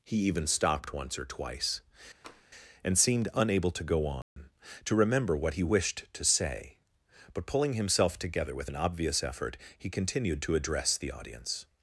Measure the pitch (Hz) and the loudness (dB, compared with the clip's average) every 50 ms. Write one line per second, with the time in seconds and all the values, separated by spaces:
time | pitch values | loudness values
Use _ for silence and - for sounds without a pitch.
0 | _ - 117 110 98 98 87 87 78 - - - - 82 76 69 - - - 71 | _ -2 0 2 2 2 2 2 0 0 2 4 4 2 2 0 -2 -6 -8 -6
1 | 67 65 - - 67 - - - 69 62 62 - - - - - _ _ _ - | -6 -6 -8 -8 -8 -10 -8 -8 -6 -6 -4 -4 -4 -4 -4 -6 _ _ _ -20
2 | - - - _ - - - - _ _ - - - - - - - 92 95 - | -20 -20 -20 _ -20 -20 -20 -20 _ _ -20 -20 -20 -20 -20 -6 -2 0 4 4
3 | - 127 123 120 113 - - 135 110 98 98 95 90 90 - - 85 78 85 80 | 4 4 4 2 0 0 2 0 2 4 4 2 2 2 -2 -2 -2 0 2 2
4 | 76 73 69 67 - _ _ - - - _ _ - - - - - - 110 110 | 2 0 -4 -6 -10 _ _ -18 -18 -18 _ _ -20 -18 -18 -10 -2 2 6 6
5 | 107 107 123 135 127 92 80 73 78 80 76 92 90 82 107 95 87 - - - | 6 6 6 2 4 2 2 2 2 0 0 0 2 4 4 2 2 0 -6 -8
6 | - - - - - - - - 92 76 58 52 - - - _ _ _ _ _ | -12 -14 -12 -2 2 2 2 2 2 -2 -4 -8 -10 -14 -20 _ _ _ _ _
7 | _ _ _ - - - - 98 90 - - 135 147 147 127 110 104 95 - - | _ _ _ -20 -20 -10 -10 -8 -4 0 2 2 2 2 0 0 0 2 4 4
8 | 95 87 - - - 90 82 85 76 65 65 67 - - 69 71 80 90 87 85 | 4 2 2 -2 -8 -4 -2 -2 -2 -2 -4 -6 -6 -6 -2 0 0 0 0 0
9 | 82 76 69 - - 67 64 - - 60 - - - - - _ - 98 - 101 | -2 0 0 0 -2 -2 -4 -4 -6 -8 -8 -10 -18 -20 -20 _ -10 -6 -4 -2
10 | 95 95 - 135 120 92 76 71 - - 80 78 69 - 78 69 67 - - - | -4 -2 -2 0 0 0 0 0 0 0 0 0 2 0 -2 0 0 0 -2 -2
11 | - 69 60 60 58 57 58 60 62 - - - - _ _ _ | -4 -8 -8 -8 -12 -12 -12 -12 -8 -8 -8 -8 -10 _ _ _